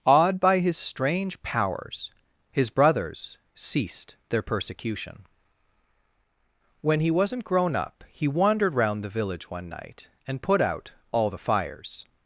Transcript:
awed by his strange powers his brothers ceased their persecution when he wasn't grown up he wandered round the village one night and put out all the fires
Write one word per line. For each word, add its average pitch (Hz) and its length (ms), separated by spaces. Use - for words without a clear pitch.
awed 165 340
by 185 200
his 175 180
strange 175 640
powers - 680
his 131 180
brothers 139 680
ceased - 640
their 113 120
persecution - 840
when 151 180
he 160 120
wasn't 196 320
grown 180 320
up - 360
he - 160
wandered 190 480
round 107 280
the 104 60
village 98 420
one 90 180
night - 400
and 135 160
put 190 200
out 87 320
all 110 180
the 90 80
fires 85 720